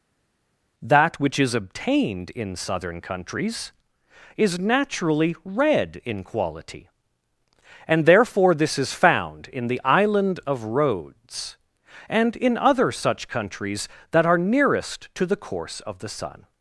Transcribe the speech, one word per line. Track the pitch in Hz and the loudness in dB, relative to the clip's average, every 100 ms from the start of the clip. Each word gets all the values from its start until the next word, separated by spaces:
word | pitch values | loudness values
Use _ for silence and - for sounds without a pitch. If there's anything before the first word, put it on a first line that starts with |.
| _ _ _ _ _ _ _ _ | _ _ _ _ _ _ _ _
That | 113 143 165 - | 2 4 4 0
which | 139 - | -2 2
is | 131 | 2
obtained | 117 95 - - 285 190 92 90 | 0 -4 -8 0 0 0 -4 -8
in | - 101 | -8 -8
southern | 92 - 92 90 85 | -8 -6 -4 -4 -10
countries | - 92 87 - 202 226 - _ _ _ _ - - - | -8 -10 -6 -4 -4 -6 -12 _ _ _ _ -20 -18 0
is | 214 175 | 0 0
naturally | 196 254 277 - 170 151 165 160 | 0 0 0 -2 0 2 0 -2
red | 190 196 302 254 87 85 | -8 0 2 2 0 -8
in | 120 101 | -8 -8
quality, | 90 113 87 80 - 76 _ _ _ _ _ _ _ _ _ - - | -6 -4 -4 -6 -16 -18 _ _ _ _ _ _ _ _ _ -20 0
and | 160 | 4
therefore | 151 190 240 208 185 | 8 8 6 4 4
this | 156 151 - | 4 2 0
is | 131 | -4
found | - 180 120 82 76 - | 2 2 2 -4 -10 -12
in | 135 120 | -6 -4
the | 127 | -2
island | 131 156 214 208 196 175 139 | 4 4 4 2 0 -2 -4
of | 131 | -4
Rhodes | 110 120 147 95 71 _ _ - - - _ _ _ - - | -2 0 2 0 -6 _ _ -14 -14 -16 _ _ _ -20 -4
and | 220 226 - | 0 0 0
in | 254 240 | -2 0
other | 247 262 196 | -2 0 0
such | - 131 110 - | 0 -2 -2 -6
countries | 123 101 - 101 101 - - - | -6 -6 -6 -6 -6 -10 -16 0
that | 160 165 | 2 4
are | 175 | 2
nearest | 180 262 277 110 - - - | 2 2 2 2 -2 -14 -14
to | - | -4
the | 180 196 | -2 -2
course | - 90 82 - | -4 -8 -8 -12
of | - 92 | -12 -10
the | 107 | -12
sun. | - 78 - _ _ | -8 -10 -12 _ _